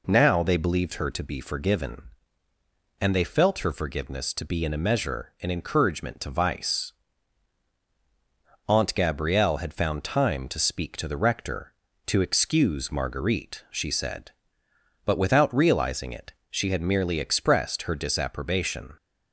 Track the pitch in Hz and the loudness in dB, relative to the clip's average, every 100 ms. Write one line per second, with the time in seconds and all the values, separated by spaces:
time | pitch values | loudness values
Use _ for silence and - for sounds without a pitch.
0 | - 107 143 90 85 87 85 90 90 - | 4 4 6 4 4 2 2 2 0 -2
1 | 73 - 73 69 - 71 82 98 67 - | -4 -4 -6 -8 -4 -2 0 0 -2 -8
2 | - - _ _ _ _ _ _ _ _ | -16 -20 _ _ _ _ _ _ _ _
3 | 98 92 85 - 185 196 87 - 76 69 | 2 2 2 4 2 2 -4 -2 -4 -4
4 | 65 67 - - 78 85 80 76 92 117 | -6 -6 -6 -8 -4 -2 0 0 0 0
5 | - 58 - _ 90 87 - 156 117 78 | -2 -6 -10 _ -6 -4 -2 2 2 0
6 | 65 - - 65 87 - - - - _ | -10 -10 -6 0 -2 -2 -6 -6 -8 _
7 | _ _ _ _ _ _ _ _ _ _ | _ _ _ _ _ _ _ _ _ _
8 | _ _ _ _ _ _ - 110 101 - | _ _ _ _ _ _ 2 2 4 0
9 | 85 73 80 95 98 71 80 - 80 76 | 0 0 0 2 2 0 -4 -2 -2 -2
10 | - 139 131 69 65 76 - - 76 - | -2 0 0 0 -6 -4 -4 -2 -8 -6
11 | 76 73 110 - - 55 - _ _ _ | -6 0 0 0 -6 -8 -10 _ _ _
12 | - 101 90 - - 160 120 71 - 71 | 0 2 2 0 2 4 4 2 -4 -2
13 | 65 65 87 117 - - _ - 73 - | -2 -2 0 0 -4 -18 _ -8 -4 -4
14 | 64 - - _ _ _ _ _ _ _ | -4 -8 -14 _ _ _ _ _ _ _
15 | - 92 92 135 151 120 165 98 65 65 | 0 2 4 4 4 4 4 4 0 -2
16 | 64 58 - _ _ - 95 92 85 98 | -8 -10 -14 _ _ -4 0 0 2 2
17 | 87 82 - - - 117 - - - 78 | 2 0 -2 -2 2 2 0 -6 -4 -4
18 | 73 - 67 - 71 92 87 - - 76 | -2 -2 -4 -4 -2 -2 -2 -8 -12 -20
19 | _ _ _ | _ _ _